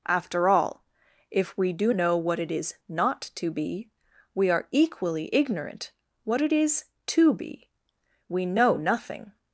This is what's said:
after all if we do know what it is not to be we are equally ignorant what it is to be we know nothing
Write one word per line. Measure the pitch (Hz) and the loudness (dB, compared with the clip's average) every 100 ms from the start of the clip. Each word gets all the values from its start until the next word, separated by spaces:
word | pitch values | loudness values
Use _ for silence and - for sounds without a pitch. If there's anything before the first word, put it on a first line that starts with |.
| - | -2
after | 180 - 175 180 | -4 -2 0 4
all | 190 - - _ _ _ _ _ | 4 2 -6 _ _ _ _ _
if | 196 185 - | -2 -2 -2
we | 185 | -2
do | 170 214 | 0 0
know | 202 175 170 | 2 2 2
what | 165 170 | 0 -2
it | 160 | -2
is | 156 156 - - | -4 -6 -12 -8
not | 165 220 - - | -2 -2 -2 -12
to | - 170 | -6 -6
be | 160 156 180 226 _ _ _ _ | -4 -6 -6 -10 _ _ _ _
we | 190 190 | 0 2
are | 170 - | 2 0
equally | 277 320 - 180 160 - | 2 2 0 -4 -4 0
ignorant | 277 285 180 147 - - _ _ _ | 0 2 -2 -6 -12 -16 _ _ _
what | - 240 | -4 0
it | 302 | 2
is | 302 302 - - _ - | 2 0 -2 -10 _ -4
to | - 330 | 4 4
be | 202 - - _ _ _ _ _ _ _ | 4 -6 -14 _ _ _ _ _ _ _
we | 180 180 | -4 -2
know | 196 247 147 | 2 4 2
nothing | 156 226 - - 208 _ _ | 0 -2 -4 -14 -14 _ _